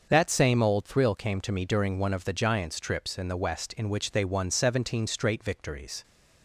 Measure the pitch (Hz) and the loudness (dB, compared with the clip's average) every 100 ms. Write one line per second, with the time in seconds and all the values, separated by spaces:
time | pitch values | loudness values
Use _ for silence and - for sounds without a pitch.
0 | _ 147 175 - 131 120 110 104 - 135 | _ 2 4 4 4 6 4 2 0 2
1 | 127 95 107 98 - 95 92 107 101 95 | 2 2 -2 -2 -2 -4 0 0 2 0
2 | 98 95 - 90 110 110 82 - - 82 | 0 0 -4 0 0 0 -2 -8 -4 -4
3 | - - 90 90 92 80 - - 107 101 | -4 -6 -4 -2 -2 -4 -8 -6 -2 -2
4 | - 110 95 95 92 - 127 123 117 120 | -2 -2 0 0 0 0 0 0 -2 -2
5 | 110 - 117 113 - 90 - 71 78 - | -4 0 -2 0 -4 -6 -8 -10 -10 -14
6 | - _ _ _ | -14 _ _ _